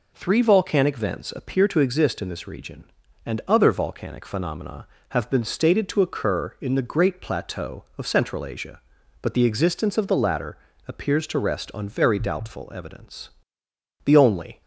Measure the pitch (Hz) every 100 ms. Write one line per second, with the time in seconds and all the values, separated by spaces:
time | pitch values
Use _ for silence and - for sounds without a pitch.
0 | _ _ - 220 233 196 180 147 139 135
1 | 101 92 - - - - 95 160 135 127
2 | 147 - 92 85 - 82 - 80 - _
3 | _ _ - 113 - 220 165 92 82 -
4 | 78 - - 98 87 78 73 67 - _
5 | _ 123 113 131 113 - 160 190 196 208
6 | 185 - 107 90 76 _ 131 135 120 151
7 | 185 - - 87 - - 82 67 - -
8 | - - 123 76 69 - - - _ _
9 | _ _ 120 123 120 107 170 - 208 208
10 | 196 175 101 78 76 - _ _ - -
11 | - 147 151 151 101 76 - - 101 175
12 | 139 104 98 78 113 - - 95 85 -
13 | - - - _ _ _ _ _ _ _
14 | - 147 131 92 76 -